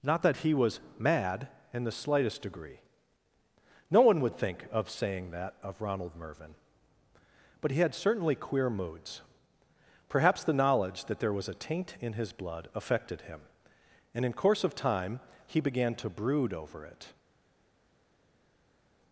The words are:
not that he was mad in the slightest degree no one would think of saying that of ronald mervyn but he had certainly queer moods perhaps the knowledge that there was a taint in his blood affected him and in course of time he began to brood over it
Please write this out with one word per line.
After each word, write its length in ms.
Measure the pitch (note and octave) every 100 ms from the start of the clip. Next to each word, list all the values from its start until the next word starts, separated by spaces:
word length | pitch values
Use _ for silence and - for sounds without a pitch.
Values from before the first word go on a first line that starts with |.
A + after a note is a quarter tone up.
not 220 | C3+ E3
that 140 | F3 C3+
he 160 | D#3
was 260 | D3 A#2 - - -
mad 520 | A#2+ D#3+ F#2 G2 C3 - _
in 100 | A#2+
the 80 | A#2+
slightest 500 | - - C#3+ A#2+ -
degree 380 | G#2 E2+ D#2 C2 _ _ _ _ _ _ _ _ _ - _
no 100 | F#3+
one 200 | B3 F3
would 140 | B2
think 320 | - G#2 F2 -
of 160 | A2 G2+
saying 440 | - G#2 F#2+ F2+
that 240 | E2+ F#2 -
of 220 | G2+ F#2+
ronald 320 | G#2+ F#2+ F2
mervyn 400 | D#2+ D#2+ D2 D#2 D2+ _ _ _ _ _ _ _ _ - _
but 100 | D3+
he 80 | C#3
had 120 | E3+
certainly 440 | - G3 A3+ E3 C3+
queer 320 | - C#3 B2+
moods 520 | G#2 F2 E2 - - - _ _ _ _ _ _ _ _
perhaps 380 | C#3 E3 G3
the 80 | -
knowledge 520 | C#3 C#3 B2+ F#2+ F2+
that 140 | - G#2+
there 140 | A2
was 160 | G2+ F#2+
a 60 |
taint 420 | F2 - E3 F3+ -
in 140 | A#2+
his 180 | G#2+ A2
blood 380 | - F2+ E2 -
affected 500 | G#2+ - A#2 - E2+
him 180 | - D#2 - _ _ _ _ - _
and 100 | A#2
in 80 | B2
course 300 | - G3 G#3+
of 120 | D#3+
time 440 | - C3+ G2 F#2 B2 - -
he 140 | - D#3
began 360 | C#3+ B2+ A#2+
to 140 | A2 A2
brood 440 | F#2 A2 D3 A#2
over 320 | F2 D#2 D#2+
it 280 | D2+ - - _ _ _ _ _ _ _ _ _ _ _ _ _ _ _ _ _ _ _ _